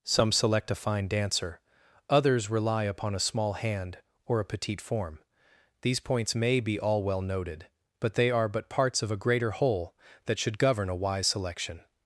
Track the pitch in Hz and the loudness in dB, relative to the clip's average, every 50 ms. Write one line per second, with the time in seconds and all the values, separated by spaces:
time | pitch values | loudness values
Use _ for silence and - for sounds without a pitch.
0 | _ - - - 113 110 104 - - 110 107 107 - - 104 - - 107 107 101 | _ 0 2 4 4 4 4 2 2 4 2 2 0 -2 -6 -2 -2 -2 -2 -2
1 | 98 95 104 104 104 98 - - 95 85 82 - _ _ _ _ _ _ _ _ | -2 0 0 0 0 0 -2 -4 -4 -6 -10 -14 _ _ _ _ _ _ _ _
2 | _ - 139 147 143 143 127 120 104 104 113 110 107 113 110 110 107 101 95 - | _ 4 4 4 6 4 2 2 0 0 0 0 2 2 0 2 0 -2 -2 -2
3 | - 107 101 92 - - - 117 107 104 98 - - 113 104 98 92 92 92 - | -4 -4 -2 -2 -2 -2 -2 -2 -2 -2 -2 -2 -4 -4 -2 -4 -6 -8 -10 -14
4 | _ _ _ _ _ - 123 110 98 - - - - - 104 90 - - 120 110 | _ _ _ _ _ -2 0 0 0 -2 -6 -6 -4 -6 -6 -6 -4 -4 -4 -4
5 | 95 82 78 - _ _ _ _ _ _ _ _ _ _ _ _ - 123 127 - | -4 -6 -10 -14 _ _ _ _ _ _ _ _ _ _ _ _ 0 0 0 0
6 | _ - 135 120 110 - - 117 117 120 131 131 110 110 107 98 - 107 107 107 | _ 0 0 0 0 -2 0 0 2 2 2 2 2 0 -2 0 0 0 0 2
7 | 98 98 95 95 95 95 95 95 90 85 80 78 - _ _ _ _ _ _ _ | 0 0 0 0 -2 -2 -2 -2 -4 -6 -8 -10 -14 _ _ _ _ _ _ _
8 | - 110 - - 120 123 120 117 113 107 101 113 - _ - - 131 131 - - | -4 0 2 2 2 4 4 2 2 2 0 -4 -6 _ 0 0 0 2 0 -2
9 | 113 104 110 101 - 123 120 123 120 113 95 - 147 131 107 90 85 - _ _ | -2 -2 -4 -2 2 2 2 2 2 -2 0 2 2 2 2 0 -2 -6 _ _
10 | - - - _ _ - 110 - - 117 107 - 139 135 131 104 98 92 92 90 | -20 -20 -20 _ _ -4 -2 -2 -2 -4 0 2 2 2 4 2 0 -2 -2 -2
11 | 98 98 95 95 92 - - 107 95 87 85 - - - 85 82 - _ _ _ | 0 0 0 0 0 0 0 0 -4 -4 -6 -6 -8 -8 -10 -14 -16 _ _ _
12 | _ | _